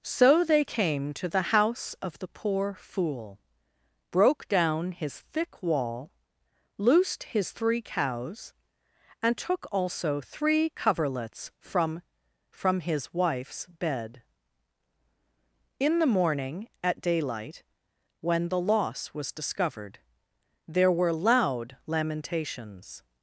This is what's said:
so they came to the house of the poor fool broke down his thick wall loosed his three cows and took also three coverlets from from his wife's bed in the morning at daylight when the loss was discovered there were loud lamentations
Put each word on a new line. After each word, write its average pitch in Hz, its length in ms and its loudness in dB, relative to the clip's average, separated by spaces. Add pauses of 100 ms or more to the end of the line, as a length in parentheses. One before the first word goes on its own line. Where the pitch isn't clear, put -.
so 294 400 6
they 302 220 4
came 147 480 -2
to 175 160 -6
the 185 240 0
house 220 480 2
of 180 160 -8
the 185 100 -8
poor 196 460 -2
fool 131 680 -4 (680)
broke 226 380 4
down 170 460 2
his - 260 -6
thick - 420 -6
wall 131 500 -2 (680)
loosed 277 580 2
his 196 140 -2
three 226 320 -2
cows 139 720 -4 (680)
and 240 160 2
took - 340 -4
also 175 500 -2
three 311 480 0
coverlets 135 920 -2
from 165 420 -2 (480)
from 185 300 0
his 151 340 -4
wife's 156 540 -2
bed 123 560 -4 (1600)
in 311 200 2
the 330 80 4
morning 170 640 0 (120)
at - 200 0
daylight 143 640 -2 (580)
when 170 280 0
the 180 100 0
loss 185 540 0
was - 200 -6
discovered 139 680 -6 (680)
there 185 240 4
were 170 220 2
loud 160 720 2
lamentations 156 1160 -6 (200)